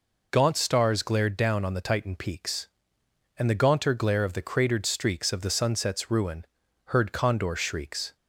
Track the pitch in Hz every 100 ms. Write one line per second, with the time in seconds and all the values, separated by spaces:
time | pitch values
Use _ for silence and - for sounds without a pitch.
0 | _ _ _ 127 147 156 - 127 113 107
1 | - 110 107 98 113 104 95 92 - 107
2 | 98 90 - 82 - - - _ _ _
3 | _ _ _ - 120 104 131 147 143 120
4 | 107 104 101 92 - - 127 113 - -
5 | 113 87 - 95 92 - 117 113 104 -
6 | - 113 92 80 - _ _ _ - 127
7 | 104 - 127 113 95 82 - 82 71 -
8 | - _